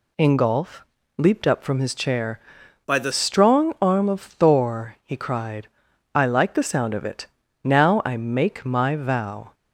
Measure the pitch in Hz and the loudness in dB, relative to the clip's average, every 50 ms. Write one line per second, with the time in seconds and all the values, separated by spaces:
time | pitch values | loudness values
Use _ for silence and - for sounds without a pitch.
0 | _ _ _ - 160 147 143 131 127 113 113 131 175 - - - - _ _ _ | _ _ _ 2 2 4 4 4 2 0 0 -2 -4 -6 -14 -20 -20 _ _ _
1 | _ _ _ - 143 185 214 - - 151 127 - - - 135 131 135 123 - - | _ _ _ 2 2 2 2 2 0 0 0 0 -2 -4 -2 -2 -2 -4 -4 -6
2 | - 139 127 120 113 113 113 - _ - - - - - _ _ _ - 139 139 | -4 -4 -2 -2 -4 -6 -8 -10 _ -20 -20 -20 -20 -20 _ _ _ -2 -2 -2
3 | 120 139 131 - - - - 196 196 220 254 285 311 330 - _ 202 185 185 196 | -2 -4 -4 -4 -6 -2 2 4 6 6 6 4 2 -2 -2 _ 0 0 2 0
4 | 202 202 196 190 - - _ _ 175 160 151 135 123 117 117 113 110 110 - _ | 0 -2 -4 -6 -8 -20 _ _ 4 4 4 4 2 -2 -4 -8 -10 -12 -16 _
5 | _ _ 139 - - - 127 117 113 113 107 107 - _ _ _ _ _ _ _ | _ _ -10 -10 -6 -6 -6 -6 -6 -8 -10 -12 -12 _ _ _ _ _ _ _
6 | _ _ _ 147 139 123 120 127 160 196 - - - - - 143 120 110 107 101 | _ _ _ 0 0 2 2 2 2 2 0 -4 -4 -2 -2 -2 -2 -2 -4 -6
7 | - 104 - - - _ _ _ _ _ _ _ - 131 139 143 147 170 202 220 | -6 -8 -10 -10 -18 _ _ _ _ _ _ _ -2 2 4 4 4 4 2 0
8 | - 127 123 113 113 117 120 131 151 208 - - - 131 127 123 127 135 151 151 | -2 -4 -6 -4 -4 -4 -2 -2 -2 -2 -4 -6 -8 -4 -2 0 0 0 -2 -4
9 | 135 127 131 120 110 101 104 107 110 - _ _ _ _ | -4 -4 -4 -4 -4 -6 -10 -12 -16 -20 _ _ _ _